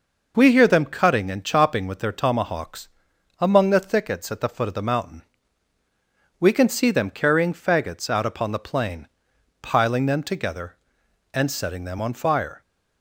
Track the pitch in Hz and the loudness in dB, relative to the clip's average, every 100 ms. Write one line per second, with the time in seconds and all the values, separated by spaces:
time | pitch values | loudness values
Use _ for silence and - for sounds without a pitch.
0 | _ _ _ - 269 247 226 170 147 - | _ _ _ 6 6 8 6 6 2 0
1 | - 113 95 98 - 156 151 107 95 95 | 2 2 -2 -6 -2 2 2 0 -6 -6
2 | 110 - 131 120 98 82 80 - - _ | -6 -2 -2 -2 -4 -8 -10 -16 -20 _
3 | _ _ _ _ 180 196 190 196 - 220 | _ _ _ _ 2 4 4 2 2 -4
4 | 208 90 - 110 120 - 110 101 107 120 | -2 -8 -8 -6 -6 -4 -6 -4 -2 -4
5 | 85 82 _ _ _ _ _ _ _ _ | -4 -18 _ _ _ _ _ _ _ _
6 | _ _ _ _ 180 220 247 - 247 180 | _ _ _ _ 2 4 2 2 0 0
7 | 98 - 147 156 175 170 - 165 107 85 | -2 -2 0 2 0 -2 0 0 -2 -10
8 | - 110 110 - 110 107 - 139 107 85 | -4 -2 -2 -4 -4 -4 -6 -4 -4 -8
9 | 73 _ _ _ _ _ - 123 113 123 | -16 _ _ _ _ _ -2 0 2 0
10 | 135 147 151 185 98 85 85 _ _ _ | 0 -2 -4 -6 -6 -8 -12 _ _ _
11 | _ _ _ 131 139 - 87 90 90 92 | _ _ _ -4 -4 -4 -8 -8 -10 -6
12 | 110 120 160 147 78 - _ _ _ _ | -6 -4 -2 0 -4 -12 _ _ _ _